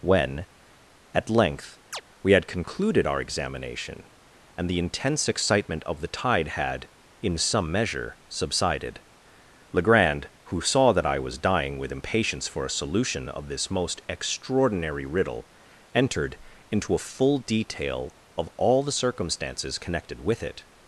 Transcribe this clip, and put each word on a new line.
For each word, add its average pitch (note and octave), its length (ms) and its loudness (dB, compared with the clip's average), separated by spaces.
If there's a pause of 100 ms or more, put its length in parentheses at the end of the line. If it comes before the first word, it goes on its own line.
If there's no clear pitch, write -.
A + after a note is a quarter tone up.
When, D#2+ 460 2 (640)
at - 160 0
length, G#2 480 2 (440)
we G2 120 8
had F2+ 120 6
concluded G2+ 640 0
our C#2 140 0
examination, C2 840 -8 (540)
and F2+ 120 -2
the F2+ 120 2
intense C3 480 -2
excitement G#2 560 0
of D#2 160 -4
the D2+ 80 -4
tide E2+ 400 0
had, C2 400 -4 (340)
in F2 160 0
some F#2+ 320 0
measure, D#2+ 460 -2 (120)
subsided, C#2+ 720 -2 (680)
Legrand, F2 580 6 (160)
who F2+ 160 -2
saw C3 320 6
that E2+ 140 2
I C#2 140 2
was C2 180 -6
dying D2 400 0
with C2+ 140 -6
impatience F2 560 -2
for C#2 160 -4
a C2+ 60 -4
solution D2 580 -2
of C#2+ 180 -8
this C#2 240 -6
most F#2 380 -2
extraordinary F2 960 0
riddle, C2+ 420 -2 (480)
entered A#2 420 0 (340)
into G2+ 240 2
a D#2 100 0
full C#3 340 2
detail D2+ 720 -4 (240)
of E2+ 200 -2
all B2+ 260 4
the C#3+ 100 -4
circumstances C#2+ 840 -4
connected - 420 -6
with G2 220 -2
it. - 220 -10 (240)